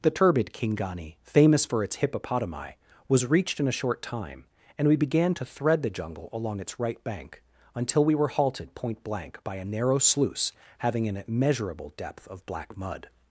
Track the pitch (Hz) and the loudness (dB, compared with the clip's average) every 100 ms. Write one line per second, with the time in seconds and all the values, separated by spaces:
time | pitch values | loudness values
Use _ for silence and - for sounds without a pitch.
0 | 160 - 190 139 104 - 113 104 95 90 | 2 4 4 4 0 -2 -2 -2 -4 -6
1 | 80 - - 147 156 147 - 117 101 - | -12 -16 2 6 8 6 2 -2 -2 -2
2 | 143 - - 123 101 76 69 - _ - | -2 -2 -4 -2 -2 -6 -12 -16 _ -20
3 | _ 131 120 165 185 - 139 - 127 117 | _ 2 4 2 2 -2 -2 0 -4 -4
4 | - 117 80 65 - _ _ - 147 147 | -6 -8 -8 -12 -20 _ _ 0 4 4
5 | 139 160 175 175 127 - 143 160 127 90 | 4 2 2 0 -6 -2 2 2 0 -4
6 | 80 82 80 113 113 104 95 - 117 117 | -8 -10 -10 -6 -4 -4 -8 -4 -4 -4
7 | 123 95 69 - _ _ _ 123 123 151 | -8 -8 -12 -20 _ _ _ -6 0 4
8 | 151 151 147 - 139 - - - 117 110 | 4 4 2 2 0 0 -12 -8 -6 -6
9 | - 104 73 - - 95 95 107 123 135 | -6 -6 -6 -12 -10 -8 -6 -2 2 4
10 | - - 123 - - _ - _ 120 120 | 4 4 0 2 -2 _ -20 _ -2 0
11 | 110 98 104 117 139 127 101 80 - - | -2 -4 -4 0 2 0 -4 -8 -12 -10
12 | 85 - - 98 - 85 80 98 95 71 | -12 -12 -16 -14 -8 -8 -8 -10 -8 -8
13 | - _ _ | -12 _ _